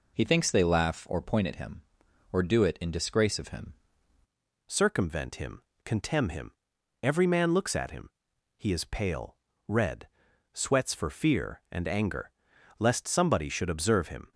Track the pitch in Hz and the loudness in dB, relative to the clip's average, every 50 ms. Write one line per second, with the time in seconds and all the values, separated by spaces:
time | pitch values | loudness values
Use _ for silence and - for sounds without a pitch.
0 | _ _ _ - 110 - 160 170 - - - 104 90 85 85 82 82 82 82 - | _ _ _ -2 2 2 2 2 2 2 4 4 6 6 6 4 4 2 -2 -4
1 | - - 95 85 - - - 110 98 76 - - - 52 - 78 _ _ _ _ | -6 -4 -4 -4 -2 0 0 0 0 0 -4 -6 -12 -12 -12 -16 _ _ _ _
2 | _ _ _ _ _ _ - 92 92 82 110 117 104 85 - - 87 85 80 82 | _ _ _ _ _ _ 0 0 2 4 4 4 4 4 2 0 -4 -4 -2 -4
3 | - - - 110 107 104 - - - - - - - - - _ _ _ _ _ | -4 0 2 2 2 2 0 -4 -8 -10 -12 -12 -12 -14 -18 _ _ _ _ _
4 | _ _ _ _ _ _ _ _ _ _ _ _ _ _ - - 196 208 _ - | _ _ _ _ _ _ _ _ _ _ _ _ _ _ 0 2 2 2 _ 0
5 | 101 80 76 80 67 60 - - 76 62 50 50 _ _ _ _ _ - 113 104 | -2 0 -2 -4 -6 -6 -8 -10 -10 -10 -10 -14 _ _ _ _ _ -2 -2 -2
6 | - - 156 151 127 85 78 73 60 55 _ _ _ _ _ _ _ _ _ _ | -2 0 0 0 0 0 -2 -6 -12 -12 _ _ _ _ _ _ _ _ _ _
7 | - 127 147 170 185 180 175 170 175 170 170 190 - - - 73 64 64 67 64 | -2 0 2 2 2 4 4 2 2 2 2 0 0 0 -4 -4 -4 -6 -10 -14
8 | - - _ _ _ _ _ _ _ _ _ _ - 107 90 80 - - - - | -14 -16 _ _ _ _ _ _ _ _ _ _ -2 -2 -2 -2 -2 -6 -4 -4
9 | 107 92 80 64 55 - _ _ _ _ _ _ _ - 104 117 107 80 58 57 | -4 -4 -4 -6 -8 -12 _ _ _ _ _ _ _ -2 0 0 0 0 -4 -8
10 | - _ _ _ _ _ _ _ _ _ _ - - - 135 131 127 - - - | -16 _ _ _ _ _ _ _ _ _ _ -8 -2 2 2 2 2 -2 -6 -4
11 | - 76 - - - 160 139 90 58 50 - - _ _ 85 87 87 82 87 104 | -6 -6 -4 -2 0 2 2 2 -2 -6 -10 -14 _ _ -6 -6 -4 -2 -2 0
12 | 107 95 - 62 - - _ _ _ _ _ _ - - - _ 104 117 120 - | 0 0 -2 -4 -8 -10 _ _ _ _ _ _ -20 -20 -6 _ 0 0 0 0
13 | _ - - 180 180 170 127 87 76 71 - - 90 85 82 76 78 110 113 95 | _ -2 0 2 2 4 2 0 0 -4 -4 -4 -2 -2 -2 -2 2 2 2 2
14 | 80 - - 60 50 _ _ | 2 -2 -10 -16 -16 _ _